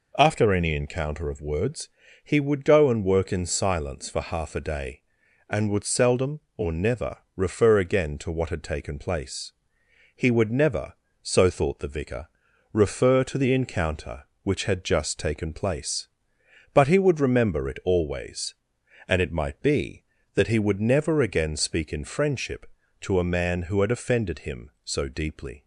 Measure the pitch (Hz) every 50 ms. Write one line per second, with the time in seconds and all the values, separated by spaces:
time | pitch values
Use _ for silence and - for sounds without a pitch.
0 | _ _ - - 143 156 - - 135 107 95 90 85 82 76 73 73 - - 90
1 | 78 76 78 - 82 73 71 71 73 73 73 76 98 135 160 - - _ _ _
2 | _ - - _ _ - 151 147 139 143 147 139 135 - 151 151 151 135 117 113
3 | 95 92 95 95 92 - 104 90 90 87 - - 107 98 90 82 73 69 65 -
4 | - - - 80 80 - 90 82 78 - - 82 71 80 78 71 67 65 67 _
5 | _ _ _ _ _ _ _ _ _ - - 104 107 104 101 104 - - - -
6 | 123 123 123 123 131 139 151 151 _ _ _ - - 85 82 82 92 113 123 110
7 | - 64 - _ _ _ _ - 92 87 - - 117 113 107 101 92 87 104 98
8 | 82 76 73 73 - 90 82 80 82 - - 73 - - 82 73 - - 76 71
9 | - 101 90 78 65 - - - - - _ _ _ _ _ _ _ _ _ _
10 | _ _ _ - - 127 117 117 113 104 117 131 151 151 104 73 - - - _
11 | _ _ _ _ _ - - - 95 92 - - 82 71 65 _ - 73 - 76
12 | 69 - - 60 - _ _ _ _ _ _ _ _ _ - 107 104 - - -
13 | 127 127 131 131 131 - - 139 139 123 131 131 127 - - 104 82 80 76 -
14 | - - 60 65 - _ _ _ _ 98 95 - - - 98 90 - - 90 78
15 | 73 - - - - 80 76 - 87 80 76 - - 98 87 65 - - - -
16 | - _ _ _ _ _ _ _ _ _ _ - _ _ _ 143 139 127 180 196
17 | 190 190 170 151 143 127 123 123 117 107 80 73 67 67 65 - _ 92 92 87
18 | 80 71 69 64 55 - - - - - - _ _ _ _ _ _ _ _ -
19 | - - - 90 90 64 80 82 73 71 - _ - 143 151 113 73 53 50 -
20 | _ _ _ _ _ _ _ - 98 95 113 110 101 104 101 95 107 113 131 151
21 | 151 175 160 151 123 - - 85 80 78 78 76 - - - 87 78 - - 76
22 | 69 - - - 147 151 135 - - - - - - - - _ _ _ _ _
23 | - - 98 90 87 87 87 87 87 87 90 90 87 87 101 98 98 107 120 -
24 | - - 123 117 110 87 78 - - 80 67 60 58 - _ _ _ - - 80
25 | 73 67 64 - 78 78 - - - 65 57 - _